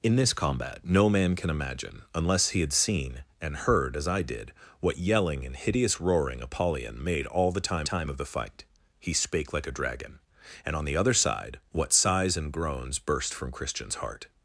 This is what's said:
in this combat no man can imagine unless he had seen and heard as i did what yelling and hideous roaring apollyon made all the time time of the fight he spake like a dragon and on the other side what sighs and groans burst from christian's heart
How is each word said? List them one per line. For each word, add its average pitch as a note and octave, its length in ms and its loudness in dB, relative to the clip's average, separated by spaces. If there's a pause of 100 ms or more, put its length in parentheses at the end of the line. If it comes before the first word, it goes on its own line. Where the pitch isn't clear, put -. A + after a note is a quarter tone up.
in A#2 120 6
this B2+ 180 4
combat C2 500 -2
no G2 280 6
man F#2 240 4
can F2 160 -2
imagine C2 500 -6 (140)
unless F2+ 340 4
he F#2 120 0
had D2 120 0
seen C2 500 0 (160)
and D2 160 -6
heard C#2 400 2
as D2 120 -2
i F2+ 160 0
did A1+ 280 -8 (280)
what F2 180 0
yelling F2+ 480 0
and B1+ 100 -8
hideous A#2 460 0
roaring D2+ 400 2
apollyon B1+ 640 -2
made D2+ 240 0
all F#2 240 2
the F#2 100 -2
time E2+ 260 -2
time E2 240 -2
of C#2+ 120 -6
the D2 120 -6
fight - 340 -8 (340)
he E2+ 160 -4
spake - 360 -2
like D2 160 -4
a C#2 60 -8
dragon B1 460 -6 (440)
and D#2 120 -4
on D2+ 100 -2
the C#2+ 100 -2
other A2 200 4
side G#1 440 0 (120)
what - 200 0
sighs F#2 460 4
and D2 160 -4
groans C2+ 460 -4
burst - 340 -2
from B1+ 180 -8
christian's - 440 -8
heart - 320 -10 (180)